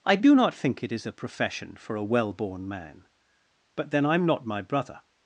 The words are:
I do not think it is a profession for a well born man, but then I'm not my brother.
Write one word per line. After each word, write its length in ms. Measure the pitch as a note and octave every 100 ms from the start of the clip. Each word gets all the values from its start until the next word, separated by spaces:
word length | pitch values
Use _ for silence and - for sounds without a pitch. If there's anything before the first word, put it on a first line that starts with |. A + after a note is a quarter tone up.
I 100 | -
do 180 | G3 C4+
not 200 | C#4+ G#3+
think 300 | - C#3+ A2+
it 80 | -
is 140 | A2+
a 60 | A2+
profession 640 | - A#2 - A2+ - - -
for 180 | -
a 80 | G#2+
well 300 | G#2 A#2+ G#2+
born 340 | F#2+ G#2 F#2 F#2+
man, 400 | G2 D#2+ D2+ _ _ _ _ _ _ _
but 160 | - D3+
then 120 | D3
I'm 220 | D3 E3+
not 220 | F3 D3+ A2+
my 160 | G#2
brother. 380 | G2 C#3+ - - _ _